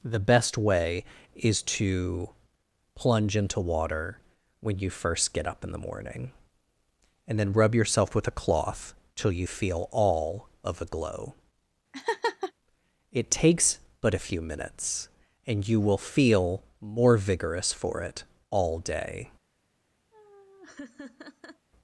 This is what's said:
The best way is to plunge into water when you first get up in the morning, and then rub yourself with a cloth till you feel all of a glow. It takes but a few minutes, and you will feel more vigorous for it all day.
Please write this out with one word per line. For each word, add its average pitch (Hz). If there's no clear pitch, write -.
The 113
best 117
way 90
is 110
to 90
plunge 107
into 101
water 80
when 104
you 95
first -
get -
up -
in -
the -
morning, -
and 107
then 101
rub 110
yourself 107
with 107
a -
cloth -
till -
you 90
feel 87
all 90
of -
a 82
glow. 80
It 120
takes -
but 104
a 92
few 85
minutes, -
and 104
you 110
will 101
feel 98
more 117
vigorous 92
for 82
it -
all 85
day. 82